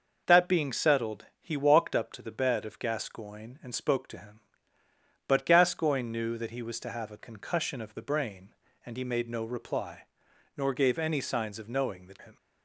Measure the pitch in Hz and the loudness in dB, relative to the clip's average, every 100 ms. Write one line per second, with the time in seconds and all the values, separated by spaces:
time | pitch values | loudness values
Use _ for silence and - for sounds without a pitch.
0 | _ _ - 180 180 175 143 - 156 143 | _ _ 8 8 8 0 0 0 4 4
1 | 110 107 - _ - 147 143 151 - 123 | 2 -6 -14 _ -6 0 6 6 6 -2
2 | 110 - 110 104 131 113 107 - 117 113 | -2 -10 -10 -2 0 0 -4 -6 -4 -4
3 | - - 104 104 110 135 127 - - 131 | -6 -10 -12 -12 -14 -14 -10 -4 0 0
4 | - 95 104 107 _ _ _ _ _ _ | -2 -16 -16 -20 _ _ _ _ _ _
5 | _ _ - 135 - 170 175 - 160 135 | _ _ 0 0 6 6 6 2 0 0
6 | 120 117 117 117 113 120 117 113 117 117 | -2 -2 -2 -4 -6 -6 -8 -8 -8 -8
7 | 110 107 - 110 - 170 - 127 107 - | -8 -12 -14 -14 -4 -2 -2 -6 -8 -10
8 | - 151 123 95 95 _ _ _ - 120 | -4 -2 -2 -8 -20 _ _ _ -12 -8
9 | 127 120 117 117 113 120 - 131 92 85 | -2 -2 -2 -4 -4 -6 -4 -4 -4 -12
10 | - _ _ _ _ - 135 131 131 123 | -20 _ _ _ _ -4 -2 2 2 2
11 | 160 151 - 123 110 104 104 131 131 92 | -2 -2 -2 -2 -2 -8 -6 -2 -2 -6
12 | 90 98 - 107 _ _ | -14 -18 -20 -20 _ _